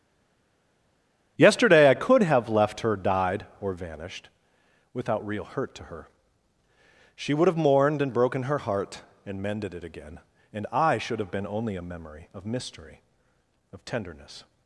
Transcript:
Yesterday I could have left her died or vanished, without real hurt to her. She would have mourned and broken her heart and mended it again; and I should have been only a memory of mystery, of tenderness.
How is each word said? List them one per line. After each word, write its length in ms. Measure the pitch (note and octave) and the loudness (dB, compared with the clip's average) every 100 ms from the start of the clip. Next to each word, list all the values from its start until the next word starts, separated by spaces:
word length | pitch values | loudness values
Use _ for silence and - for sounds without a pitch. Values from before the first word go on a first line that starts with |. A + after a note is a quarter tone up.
| _ _ _ _ _ _ _ _ _ _ _ _ _ - | _ _ _ _ _ _ _ _ _ _ _ _ _ 6
Yesterday 500 | F3 G#3 A#3 D#3+ C#3+ | 6 6 6 8 8
I 60 | |
could 300 | B2+ - C4 | 6 4 4
have 260 | F3 C3 A2+ | 6 2 2
left 320 | G#2+ G#2 - | 2 2 0
her 160 | A2+ | -4
died 500 | G2+ F#2+ F#2+ F#2 G#2 - - | -2 0 0 0 -4 -10 -10
or 120 | G2+ | -8
vanished, 560 | F2+ F2+ D2+ F2 - - _ _ _ _ _ _ | -8 -12 -12 -14 -16 -20 _ _ _ _ _ _
without 340 | B2+ B2 G#2+ G#2 | -10 -4 -4 -4
real 160 | G#2 | -8
hurt 320 | F2 - B2 | -8 -8 -8
to 100 | - | -10
her. 240 | D#2 E2 D2 _ _ _ _ _ _ _ _ _ _ - | -16 -16 -18 _ _ _ _ _ _ _ _ _ _ -12
She 160 | - | -4
would 160 | D3 F3+ | 2 2
have 80 | E3 | 4
mourned 440 | D3 C#3 C#3 D3+ | 4 4 4 0
and 120 | C#3 | -2
broken 300 | A2+ B2 C3+ | 2 0 0
her 160 | B2+ C#3+ | -4 -4
heart 440 | A2+ G2+ F2+ - - _ G2+ | -2 -4 -4 -12 -20 _ -14
and 160 | G2 | -8
mended 320 | G2+ G#2 G2+ | -6 -6 -8
it 80 | E2+ | -10
again; 380 | E2 E2 D2+ D#2+ _ _ _ | -14 -16 -18 -20 _ _ _
and 120 | G#2+ G#2 | -10 -6
I 260 | B2 D#3+ A#2+ | -2 0 0
should 220 | - A2+ | -4 -6
have 140 | G2+ | -6
been 140 | G2+ G2 | -8 -6
only 280 | G#2 A#2 | -6 -6
a 80 | F#2 | -8
memory 460 | F2 F2 D#2+ D#2 E2 | -10 -14 -16 -20 -18
of 100 | G2+ | -14
mystery, 560 | G2 B2 - - C#2+ - _ _ _ _ _ _ _ | -8 -8 -10 -16 -20 -20 _ _ _ _ _ _ _
of 100 | G2+ - | -20 -10
tenderness. 580 | B2 F2+ D2 - - _ _ | -8 -8 -16 -20 -20 _ _